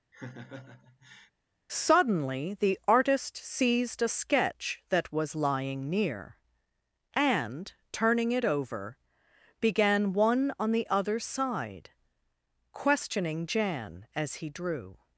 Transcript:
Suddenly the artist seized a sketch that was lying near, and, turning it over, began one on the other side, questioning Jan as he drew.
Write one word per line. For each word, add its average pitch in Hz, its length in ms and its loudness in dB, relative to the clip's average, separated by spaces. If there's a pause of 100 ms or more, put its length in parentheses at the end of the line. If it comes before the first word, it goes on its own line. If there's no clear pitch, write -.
(1700)
Suddenly 185 840 2
the 202 260 2
artist 254 520 2
seized 240 640 -2
a 226 60 0
sketch - 800 -2
that 175 240 0
was 156 240 -2
lying 135 520 0
near, 160 460 -2 (800)
and, 175 580 0 (220)
turning 233 400 2
it 247 100 0
over, 127 540 -2 (640)
began 202 540 4
one 240 440 4
on 220 140 0
the 226 160 0
other 202 300 0
side, 151 720 -4 (840)
questioning 175 720 0
Jan 123 680 -2
as 151 220 -4
he 160 120 -8
drew. 147 500 -8 (180)